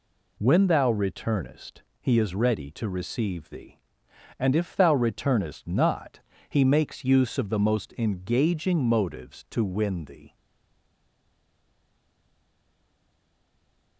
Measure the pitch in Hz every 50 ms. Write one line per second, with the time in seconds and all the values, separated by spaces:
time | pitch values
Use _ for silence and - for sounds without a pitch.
0 | _ _ _ _ _ _ _ _ 104 120 151 190 202 180 170 147 135 127 113 104
1 | 101 98 - - - 117 110 95 73 64 - - - - _ - _ _ _ _
2 | _ 135 120 113 110 95 87 98 117 123 117 85 71 71 - - 113 101 90 92
3 | 90 - - - 113 101 90 82 76 _ 76 65 58 55 - _ _ _ _ _
4 | _ _ _ - - - - _ 135 131 131 160 170 - - - 185 170 151 131
5 | 120 117 104 - - 139 127 110 90 78 - - _ 82 90 113 147 170 - -
6 | - - - - _ _ _ _ - _ - 147 135 131 139 156 156 - - -
7 | - 127 135 131 127 - - - 113 95 110 101 101 107 107 107 - _ - -
8 | 117 107 98 90 92 98 117 127 147 170 175 156 - 190 180 160 131 117 117 113
9 | 101 85 69 65 64 65 - - - _ - 127 110 95 90 104 107 104 95 85
10 | 78 69 69 73 71 - _ _ _ _ _ _ _ _ _ _ _ _ _ _
11 | _ _ _ _ _ _ _ _ _ _ _ _ _ _ _ _ _ _ _ _
12 | _ _ _ _ _ _ _ _ _ _ _ _ _ _ _ _ _ _ _ _
13 | _ _ _ _ _ _ _ _ _ _ _ _ _ _ _ _ _ _ _